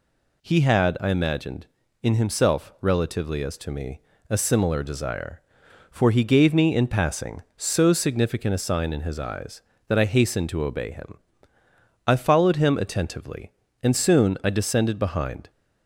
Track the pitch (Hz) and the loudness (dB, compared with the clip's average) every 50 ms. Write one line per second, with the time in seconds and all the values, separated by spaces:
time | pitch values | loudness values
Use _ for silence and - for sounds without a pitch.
0 | _ _ _ _ _ _ _ _ _ - 165 170 139 135 117 98 92 90 85 - | _ _ _ _ _ _ _ _ _ 0 2 4 4 4 4 4 4 2 0 -2
1 | 101 98 95 90 85 80 76 69 - 65 65 73 - _ _ _ _ _ _ _ | -2 -2 0 0 0 -2 -2 -4 -6 -10 -12 -12 -14 _ _ _ _ _ _ _
2 | - 117 113 113 113 104 - - 131 101 76 71 - - _ _ - 95 92 87 | -2 0 2 2 0 -2 0 2 2 2 2 0 -4 -12 _ _ 0 0 2 2
3 | 85 80 - 92 80 78 78 73 69 69 - - - 76 71 71 67 64 69 - | 0 -2 -4 -6 -6 -4 -4 -4 -4 -6 -8 -10 -10 -8 -8 -8 -8 -10 -12 -14
4 | _ _ _ _ _ _ 110 104 - - 127 110 98 85 80 73 71 69 73 69 | _ _ _ _ _ _ -4 -2 0 0 2 2 2 2 0 -2 -4 -6 -8 -8
5 | 71 64 57 50 50 50 - - _ _ _ _ _ _ - - _ _ _ - | -6 -8 -6 -8 -10 -12 -14 -18 _ _ _ _ _ _ -20 -20 _ _ _ 2
6 | 123 120 110 123 113 107 131 139 151 156 151 160 160 160 - 120 123 123 - 110 | 2 4 4 2 2 4 4 4 6 4 4 4 2 2 2 0 0 0 0 0
7 | 87 80 - - - 58 53 - - _ _ _ - - - - 165 170 175 - | 0 0 -2 -6 -10 -10 -12 -14 -18 _ _ _ -6 -4 0 4 4 4 4 2
8 | - 151 123 117 117 113 - 110 - 110 95 92 - - 92 82 85 80 78 73 | -2 -2 0 0 0 0 -2 -4 -2 -2 -2 -2 -2 -2 -2 -2 -2 -2 -4 -4
9 | 76 82 76 73 69 58 50 50 50 - - - _ _ _ _ _ _ 110 107 | -6 -6 -6 -6 -8 -8 -8 -10 -12 -14 -16 -20 _ _ _ _ _ _ 0 2
10 | 110 101 101 127 120 - - 104 85 80 87 82 76 71 62 69 60 52 - - | 2 2 4 2 2 2 0 -4 -4 -2 -2 -4 -4 -4 -4 -6 -8 -8 -10 -14
11 | - - - _ _ _ _ _ _ _ _ _ _ _ _ _ _ _ _ _ | -16 -18 -20 _ _ _ _ _ _ _ _ _ _ _ _ _ _ _ _ _
12 | _ - 127 131 - - 151 160 175 185 165 147 151 147 143 - - - - 101 | _ 0 0 0 2 2 4 4 4 2 2 2 2 2 2 0 -2 -4 -2 -4
13 | 87 78 - - - 69 - - - - _ _ _ _ _ _ - 123 123 - | -4 -4 -6 -12 -12 -12 -14 -14 -14 -18 _ _ _ _ _ _ 0 0 0 2
14 | - - 180 147 110 95 95 - - 101 98 107 101 - - 117 113 113 107 98 | 2 4 6 6 6 4 2 0 -2 -2 -2 0 -4 0 0 0 0 0 -2 -2
15 | 104 87 - 90 69 64 58 - - - _ _ _ _ _ _ _ | -4 -2 -2 -4 -4 -4 -8 -12 -16 -20 _ _ _ _ _ _ _